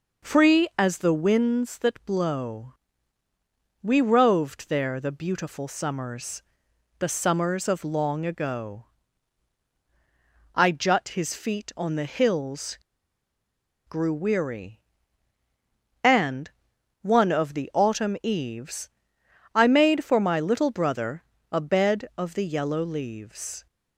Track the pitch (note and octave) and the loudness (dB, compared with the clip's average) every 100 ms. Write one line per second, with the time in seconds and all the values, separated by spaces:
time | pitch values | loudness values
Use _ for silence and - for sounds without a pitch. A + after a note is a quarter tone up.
0 | _ _ - D4 D#4 D#4+ E4+ - F#3+ F3 | _ _ 2 6 6 6 2 2 0 2
1 | F3 D#3 F3 A3 A#3+ A#3+ A#3+ - A#3 - | 2 2 4 4 2 0 -2 -2 -2 -2
2 | - F#3+ E3+ C#3 A#2+ A2 B2 _ _ _ | -4 -2 0 -2 -6 -10 -14 _ _ _
3 | _ _ _ _ _ _ _ _ G3 C4+ | _ _ _ _ _ _ _ _ 0 2
4 | A#3 A#3 B3+ F#3 C#3+ - - D3 C3+ C3 | 4 6 6 4 0 -8 -4 -2 -2 -4
5 | C#3+ C#3+ E3 F#3 - - C#3 - D#3 C#3 | -6 -6 -6 -4 -6 -8 -10 -6 -6 -4
6 | B2+ A#2+ - - _ _ _ _ _ _ | -8 -10 -12 -14 _ _ _ _ _ _
7 | F3 - F#3 E3+ F3 F#3 - F#3 D3+ D#3 | -4 0 0 2 0 -2 -2 -4 -2 -2
8 | D3+ D3 E3 E3 D3 B2 A2 G#2 - _ | -2 -2 -6 -4 -4 -4 -8 -14 -20 _
9 | _ _ _ _ _ _ _ _ _ _ | _ _ _ _ _ _ _ _ _ _
10 | _ _ _ _ _ - F#3 D3+ F#3+ F#3 | _ _ _ _ _ 2 2 2 2 2
11 | - - D#3+ - A3+ G#3 - - E3+ D#3 | 0 -6 -6 -6 -4 -4 -6 -6 -4 -2
12 | D3 - B3 E3+ C3+ C#3 - - _ _ | -4 0 2 2 -4 -8 -12 -14 _ _
13 | _ _ _ _ _ _ _ _ _ D#3+ | _ _ _ _ _ _ _ _ _ -4
14 | E3 D3+ G3+ G#3 C#3+ A2+ F#2+ G#2+ _ _ | -4 -2 -2 -2 -2 -8 -12 -18 _ _
15 | _ _ _ _ _ _ _ _ _ _ | _ _ _ _ _ _ _ _ _ _
16 | B3 B3+ C#3+ C3 D#3 _ _ _ _ _ | 2 4 0 -6 -12 _ _ _ _ _
17 | F#3+ A#3 G3 D#3 D3+ D3 C3+ E3 G#3 G#3 | 2 4 4 2 0 -4 -4 2 2 2
18 | G#3+ G3+ A3+ G3 B2 A2+ C3 - - _ | -4 -4 -4 -4 -4 -8 -12 -14 -14 _
19 | _ _ _ _ _ A3 A#3 C#4 D#4 D4+ | _ _ _ _ _ 4 6 6 6 2
20 | - A#3+ F#3+ E3 D#3+ A#3+ D4 A3 D#3+ B2 | 2 2 2 0 0 0 0 0 -2 -2
21 | A2+ D#3 _ _ _ E3 D3+ F#3+ G3 G#3+ | -6 -8 _ _ _ -6 0 2 2 0
22 | - - F3+ F#3 F#3+ D3+ C#3+ D3+ E3 D#3 | -6 -8 -6 -4 -4 -2 -2 -2 -2 -4
23 | B2+ A2 G#2 - - - _ _ _ | -6 -10 -14 -12 -12 -12 _ _ _